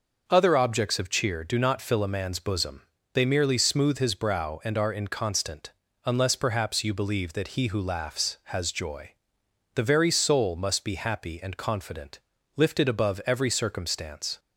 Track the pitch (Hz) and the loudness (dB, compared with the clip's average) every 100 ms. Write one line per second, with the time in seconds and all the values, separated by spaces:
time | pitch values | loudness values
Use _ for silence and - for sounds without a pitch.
0 | _ _ _ 180 185 147 123 113 104 - | _ _ _ 6 8 6 4 2 0 -2
1 | 98 - 110 82 82 120 127 135 - 113 | -2 0 0 -2 -2 2 2 0 0 0
2 | 98 98 92 90 - 92 76 69 _ _ | 2 -2 -2 -4 -2 -2 -2 -6 _ _
3 | _ 131 127 143 139 123 - 143 143 131 | _ 2 4 4 2 2 2 4 2 2
4 | 127 98 107 92 78 78 113 107 107 104 | -2 0 0 0 -2 -6 -4 0 0 -2
5 | 104 - 110 95 - 78 - _ _ _ | -6 -4 -4 -4 -6 -12 -16 _ _ _
6 | - 123 127 - 131 113 110 - 107 101 | -2 0 2 2 0 0 -2 -2 -2 -2
7 | 101 101 87 - 95 - 123 101 92 87 | -2 -2 -2 -6 -6 -2 -2 -2 -2 -4
8 | 78 - - - - 98 87 - 85 71 | -6 -4 -4 -6 -6 -4 -4 -4 -6 -8
9 | 71 _ _ _ _ _ _ - 113 151 | -16 _ _ _ _ _ _ -2 2 4
10 | 170 - - 143 104 85 98 - - 95 | 4 2 2 2 2 0 -2 -2 -4 -4
11 | 117 104 87 82 95 - - 107 - 78 | -4 -4 -8 -8 -10 -6 -4 -4 -6 -12
12 | 71 - _ _ _ - 156 - 139 107 | -12 -18 _ _ _ 0 2 4 0 2
13 | 104 95 - 127 131 - 110 - 87 - | 0 0 -2 0 0 0 -2 -4 -6 -6
14 | 78 73 - - _ | -8 -8 -8 -8 _